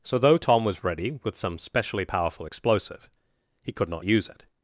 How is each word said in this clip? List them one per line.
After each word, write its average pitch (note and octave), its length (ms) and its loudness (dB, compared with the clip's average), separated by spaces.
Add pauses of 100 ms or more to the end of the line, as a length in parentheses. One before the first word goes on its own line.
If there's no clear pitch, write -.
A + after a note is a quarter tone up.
So, - 140 -2
though C#3+ 200 6
Tom A#2 280 4
was G2+ 180 -2
ready F#2 400 -2
with A2 120 -4
some F2 220 -4
specially G#2 480 -4
powerful E2+ 420 -2
explosive, - 640 -2 (520)
he - 100 -8
could E2 180 -2
not E2 160 -6
use G#2 240 2
it. - 180 -20 (180)